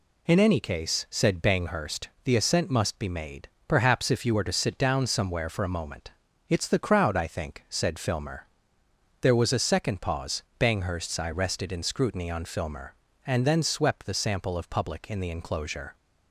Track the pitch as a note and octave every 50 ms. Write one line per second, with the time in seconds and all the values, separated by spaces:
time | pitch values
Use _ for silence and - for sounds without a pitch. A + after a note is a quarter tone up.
0 | _ _ _ _ _ - E3+ F#3 G#3 A3 F#3 A#2+ - - F#2+ D#2+ D#2+ - - -
1 | - _ - - - G#2+ F#2+ E2+ - G#2+ F#2+ F2+ F2 E2 F2 D#2+ D2+ D#2 - -
2 | - - _ _ _ C#3 B2 A2 - - - F3 E3+ F#3 C3 A#2 G2+ - - _
3 | A2 F#2+ F2 E2 D#2 D2 C#2+ C#2 - - _ _ _ - - B2 G2+ B2+ A#2+ -
4 | - - C3+ - - A#2+ A2 G#2+ F#2+ F2+ F2+ - - A#2+ F#2 _ C#3 C3 C3 C3+
5 | C3 A#2 - - G2+ F#2 F2 E2+ D#2+ E2 - - G2+ F2+ F#2 E2+ D#2 D2 C#2+ -
6 | _ - _ _ _ _ _ _ _ _ - - - - G#3 F3+ - - G#3+ G#3
7 | F3+ A2+ F#2+ F2+ E2 E2 - - D#2+ C#2+ - - _ _ - - - F2+ D#2+ -
8 | - - F2 D#2 D2 C#2+ C2+ - - _ _ _ _ _ _ _ _ _ _ _
9 | _ _ _ _ - C3+ B2 A#2 A#2+ - C3+ A#2 - - G3 F#3 - C#3 G#2 F2+
10 | - G#2+ D#2+ C#2 C2 C2+ - - _ _ _ _ B2+ A#2+ A2+ G2 F2 F2+ F2 E2
11 | - - - - E2 E2 D#2+ F2 F#2+ F#2+ - - G2+ E2 F#2 F2 E2 - - -
12 | C3+ A2 - F#2 F2 E2+ E2+ E2 E2 - - G#2+ E2+ D#2 D2 C2+ C2+ - _ _
13 | _ _ _ _ _ - C3 B2 B2 C#3+ D#3 E3 D3+ - - - D3+ C3+ - _
14 | - - G2 - - A#2 G2+ F2+ - F#2+ F2 F2 - _ - A2 F#2+ - D#2 -
15 | - - A2 G2 F#2 F2 E2 E2 - - F#2+ D#2+ D2+ D2+ - D2+ C#2 - - _
16 | _ _ _ _ _ _